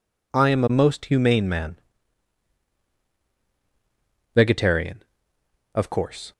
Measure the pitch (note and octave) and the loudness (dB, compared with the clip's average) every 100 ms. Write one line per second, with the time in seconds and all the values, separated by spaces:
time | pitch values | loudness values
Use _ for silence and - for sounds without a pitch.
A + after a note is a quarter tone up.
0 | _ _ _ B2+ C3+ C3+ B2 B2 D3 - | _ _ _ -2 0 0 0 2 0 -2
1 | - C3+ B2 A#2 F#2+ E2+ D#2+ D#2+ _ _ | -4 -2 0 0 -2 -6 -8 -14 _ _
2 | _ _ _ _ _ _ _ _ _ _ | _ _ _ _ _ _ _ _ _ _
3 | _ _ _ _ _ _ _ _ _ _ | _ _ _ _ _ _ _ _ _ _
4 | _ _ _ A#2 A2+ A2+ G2+ E2 E2+ - | _ _ _ 4 6 6 0 -2 -6 -14
5 | _ _ _ _ _ _ _ - G#2 - | _ _ _ _ _ _ _ -6 -4 -6
6 | F2 - - | -8 -12 -20